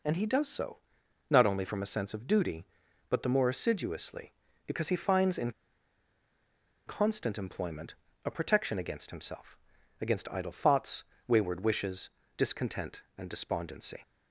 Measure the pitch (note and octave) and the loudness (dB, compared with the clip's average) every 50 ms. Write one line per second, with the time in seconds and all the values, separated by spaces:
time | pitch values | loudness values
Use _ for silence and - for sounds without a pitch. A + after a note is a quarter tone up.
0 | _ D3+ D#3 E3+ G#3+ G#3+ C4 C#4 D4+ - - - - - - _ _ _ _ _ | _ 0 0 0 0 2 2 0 0 0 -2 -4 -4 -6 -6 _ _ _ _ _
1 | _ _ _ _ _ _ D3+ C3 A#2 G#2 G2 F#2+ F#2+ - G#2+ G2 G2 - - G#2+ | _ _ _ _ _ _ 8 8 8 8 4 0 -2 -2 -2 -2 -2 -2 -2 -2
2 | G2+ G2+ - G#2+ A2+ C#3 G#3 G#3+ F3+ G2 E2 D#2+ - _ _ _ _ _ _ _ | -2 -2 -6 -8 0 2 2 4 4 2 -4 -6 -10 _ _ _ _ _ _ _
3 | _ _ B2 A#2+ - B2+ B2+ C3+ C3 B2 B2+ - - A#3 A3+ F3 C3+ F#2+ E2 D#2+ | _ _ -2 0 2 2 2 4 4 2 2 2 2 0 0 0 0 -4 -2 -4
4 | - - - - - - _ _ _ _ _ _ _ - - - D#3 - F#3 E3 | -6 -6 -8 -10 -12 -12 _ _ _ _ _ _ _ -8 -4 -4 0 -2 -2 0
5 | - - F#3+ F#3 F#3+ F#3+ F3 - A#2+ A#2+ - _ _ _ _ _ _ _ _ _ | 2 4 4 4 4 2 2 0 -2 -4 -4 _ _ _ _ _ _ _ _ _
6 | _ _ _ _ _ _ _ _ _ _ _ _ _ _ _ _ _ - - - | _ _ _ _ _ _ _ _ _ _ _ _ _ _ _ _ _ -16 0 2
7 | G#3 A3 G#3+ - - A2+ G2+ G#2+ F#2+ F#2 - - F#2 F2 D#2+ D2+ E2 - - _ | 2 2 2 0 -2 -2 -2 -2 -6 -6 -4 -4 -4 -4 -4 -6 -8 -10 -14 _
8 | _ _ _ _ _ - - - E3 - G#3+ G#3 - - G#2+ F#2+ F2 E2+ D2+ D2 | _ _ _ _ _ -6 -4 -4 2 2 2 2 2 0 -2 -2 -2 -4 -6 -6
9 | - - - - - - - - - - - _ _ _ _ _ _ _ _ _ | -8 -10 -6 -6 -6 -6 -6 -10 -12 -20 -20 _ _ _ _ _ _ _ _ _
10 | A2+ G#2+ A2 G2 - - - F#2+ F2 E2+ - - - D3+ C#3+ C3+ - - - - | 0 0 0 0 0 -4 -4 -4 -6 -6 -10 2 4 4 4 4 2 -2 -6 -6
11 | - _ _ _ _ - A#2+ A2 G2+ F2+ F2+ F2 G2 A2 A2 - - F#2+ F#2+ F#2 | -8 _ _ _ _ 4 4 4 4 2 -2 0 0 0 0 0 -2 -4 -4 -6
12 | - - _ _ _ _ _ - C3 - - - B2 A#2 - - E2 D2+ - - | -8 -10 _ _ _ _ _ 0 0 0 0 -2 -2 -4 -2 -4 -6 -6 -10 -14
13 | - _ _ - F2+ F2+ E2+ - - - G2 E2+ E2+ D#2+ C2+ C2+ - - - - | -20 _ _ -12 -10 -6 -4 -4 -2 -2 -2 -4 -4 -8 -10 -8 -8 -8 -8 -10
14 | - _ _ _ _ _ | -16 _ _ _ _ _